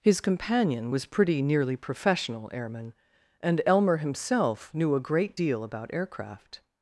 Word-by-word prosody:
His 210 -4 +5
companion 185 - 0
was 135 0 -2
pretty 170 -9 +2
nearly 140 -2 +2
professional 130 - -2
airman, 115 -1 -9 0.5
and 170 -1 +2
Elmer 185 -3 +5
himself 140 - -1
knew 155 -3 +1
a - - +1
great 165 - -1
deal 140 - -1
about 115 +1 -10
aircraft. 115 - -8
145 Hz, 140 wpm, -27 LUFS, 120-180 Hz, 0.5 s, His